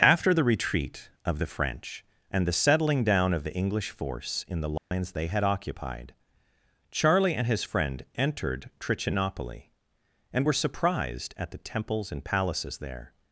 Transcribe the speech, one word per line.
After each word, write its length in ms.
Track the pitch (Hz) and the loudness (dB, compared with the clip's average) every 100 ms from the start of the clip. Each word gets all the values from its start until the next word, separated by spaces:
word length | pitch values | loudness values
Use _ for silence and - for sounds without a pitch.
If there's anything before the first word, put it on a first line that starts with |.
After 320 | 123 165 190 | 6 6 4
the 100 | 165 | 4
retreat 680 | 127 110 - 87 69 - - _ | 4 4 2 0 -2 -8 -20 _
of 120 | - 76 | -4 -2
the 80 | |
French, 580 | 80 - 67 65 - - _ _ _ | -2 -2 -2 -2 -10 -14 _ _ _
and 160 | 98 87 | 0 2
the 40 | |
settling 520 | - - 156 156 143 | 4 4 4 4 2
down 320 | 107 98 92 | 4 4 4
of 80 | 85 | 2
the 100 | 76 | -2
English 380 | 87 95 107 - | -2 0 -2 -4
force 520 | - 69 62 - - - | -6 -6 -6 -6 -8 -4
in 120 | 85 | -4
the 80 | 78 | -2
lines 440 | 76 _ 92 87 | -4 _ -4 -4
they 160 | 80 82 | -4 -2
had 160 | 104 | 2
occupied, 720 | 98 98 - - 65 60 60 _ _ _ _ _ _ _ _ | 2 0 -4 -6 -8 -8 -12 _ _ _ _ _ _ _ _
Charlie 460 | - 156 185 190 | 0 4 4 2
and 100 | 110 | 2
his 180 | 117 107 | 0 0
friend 440 | - 101 73 65 - | 0 0 0 -2 -8
entered 560 | - 143 147 69 65 - _ | -2 -2 0 -2 -4 -8 _
Trichinopoli, 920 | - 113 - 98 95 - 62 55 - _ _ _ _ _ _ | -4 -2 0 0 0 -2 -8 -10 -16 _ _ _ _ _ _
and 160 | 123 143 | 0 2
were 80 | |
surprised 800 | 143 147 - 170 170 65 60 - - | 2 -2 0 0 0 -4 -6 -10 -6
at 140 | 87 | -6
the 80 | - | -6
temples 540 | - 110 - 110 101 | -6 -6 -2 -2 -2
and 120 | 76 | -6
palaces 540 | - 98 92 80 - - | -2 0 0 -2 -6 -8
there. 360 | 71 62 60 _ _ | -8 -10 -14 _ _